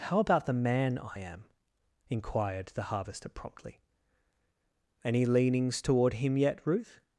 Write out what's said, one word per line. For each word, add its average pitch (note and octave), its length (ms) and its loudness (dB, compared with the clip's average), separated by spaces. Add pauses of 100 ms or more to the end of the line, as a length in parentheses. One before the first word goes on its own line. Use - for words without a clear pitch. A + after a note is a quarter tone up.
"How F3+ 120 0
about F#3+ 300 2
the C3+ 60 0
man B2 440 2
I - 220 -10
am?" F2+ 260 -12 (640)
inquired G2+ 600 -4
the - 160 -8
Harvester - 440 -6
promptly. - 540 -16 (1200)
"Any B2 220 2
leanings B2+ 560 2
toward B2 320 4
him C3+ 240 0
yet, C#3 280 0
Ruth?" G3+ 360 -2 (160)